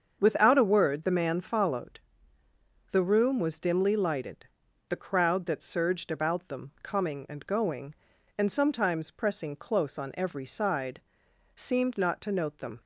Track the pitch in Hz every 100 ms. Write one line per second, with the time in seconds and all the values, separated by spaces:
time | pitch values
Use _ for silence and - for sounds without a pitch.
0 | _ _ 202 - 220 277 202 208 156 147
1 | 170 180 165 170 - 220 190 123 - -
2 | _ _ _ _ _ _ _ _ _ 190
3 | 180 214 247 262 165 - 175 175 196 214
4 | 180 143 110 82 - _ _ _ _ 175
5 | - 185 170 185 180 147 - 175 170 180
6 | - 151 156 175 _ 127 135 _ - 202
7 | 175 143 131 147 - 208 202 127 139 -
8 | _ _ _ - 208 - 285 262 196 160
9 | 156 - 214 - 151 143 - 214 147 -
10 | 135 - 185 143 131 - 208 151 131 127
11 | _ _ _ _ _ - - 254 254 247
12 | 180 - 214 190 151 _ 123 120